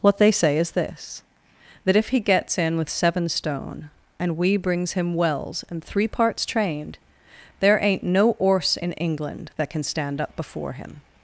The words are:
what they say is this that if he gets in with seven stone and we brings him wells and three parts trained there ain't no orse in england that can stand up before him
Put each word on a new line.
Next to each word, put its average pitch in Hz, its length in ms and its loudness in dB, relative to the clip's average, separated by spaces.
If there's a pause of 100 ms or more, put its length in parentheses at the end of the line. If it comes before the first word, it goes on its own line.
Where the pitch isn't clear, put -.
what 202 160 6
they 214 140 8
say 151 260 2
is 170 140 0
this - 500 -6 (640)
that 185 100 2
if 220 140 2
he 254 100 2
gets - 380 0
in 165 200 0
with 160 120 -2
seven 170 400 0
stone 151 600 -6 (300)
and 170 180 -2
we 185 200 2
brings 180 360 -2
him 175 220 0
wells 160 540 -2
and 165 140 -8
three 208 240 0
parts - 380 0
trained 160 520 -4 (640)
there 202 220 4
ain't 196 220 2
no 190 280 4
orse 190 460 2
in 175 180 -6
england 156 640 -4
that 151 120 -2
can 151 140 -4
stand 143 360 -4
up - 160 -6
before 151 380 -8
him - 280 -14 (220)